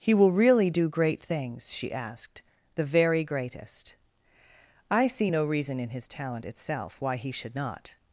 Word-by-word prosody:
"He 225 -1 +5
will 200 -2 +8
really 215 -1 +6
do 170 -1 +2
great 160 0 +1
things," 135 -8 -4
she - - -3
asked, - - -7 0.3
"the 165 - -1
very 165 +2 +4
greatest?" 135 -5 -7 0.9
"I 230 +5 +5
see 240 -6 +1
no 160 -4 +1
reason 145 -4 -2
in 120 - -5
his 125 0 -7
talent 125 -5 -6
itself - - -6
why 130 -2 -2
he 130 +1 -7
should 120 -1 -5
not." 140 -8 -7
155 Hz, 170 wpm, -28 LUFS, 130-175 Hz, 0.9 s, will